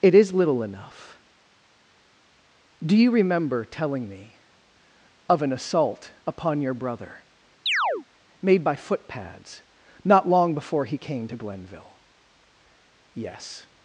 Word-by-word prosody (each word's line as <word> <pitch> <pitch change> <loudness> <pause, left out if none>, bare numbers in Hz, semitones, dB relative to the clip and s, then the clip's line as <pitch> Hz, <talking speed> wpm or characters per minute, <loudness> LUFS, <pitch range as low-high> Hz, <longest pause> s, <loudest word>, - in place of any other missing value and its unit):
It 190 -1 +7
is 200 -2 +8
little 150 -10 +2
enough. 100 -2 -14 1.6
Do 190 +6 +4
you 240 +2 +7
remember 170 - +1
telling 140 -5 -5
me 100 +4 -19 0.9
of 175 -3 +4
an 140 -3 -1
'assault' 130 - -2
upon 155 -3 -3
your 130 -1 -2
brother, 120 -1 -9 1.2
made 190 -2 +4
by 145 - +1
footpads, 140 - -9 0.4
not 190 -2 +6
long 175 -2 +4
before 150 -1 -3
he 145 - -6
came 130 -6 -8
to 120 +2 -11
Glenville?" 100 -3 -15 1.2
"Yes." - - -12
150 Hz, 115 wpm, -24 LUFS, 120-180 Hz, 1.6 s, is